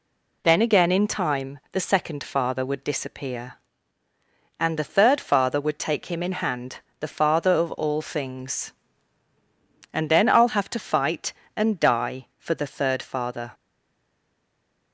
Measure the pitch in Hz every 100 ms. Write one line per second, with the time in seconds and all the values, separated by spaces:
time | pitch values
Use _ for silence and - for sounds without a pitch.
0 | _ _ _ _ 165 165 226 196 175 185
1 | 208 - 170 139 135 143 _ 190 - 190
2 | - 147 - 139 127 127 131 135 - 143
3 | - - 139 120 123 - _ _ _ _
4 | _ _ _ _ _ _ 165 156 151 -
5 | 226 277 - 139 131 147 147 - - 139
6 | - 165 180 185 160 123 123 - _ _
7 | 151 - 151 160 185 165 165 - 151 151
8 | - 156 135 131 131 - - _ _ _
9 | _ _ _ _ _ _ _ _ - 156
10 | 156 160 220 233 233 214 - 233 - 147
11 | 139 175 - - _ - 220 190 143 117
12 | 120 131 - _ - 151 143 - 135 131
13 | - 131 123 123 120 - _ _ _ _
14 | _ _ _ _ _ _ _ _ _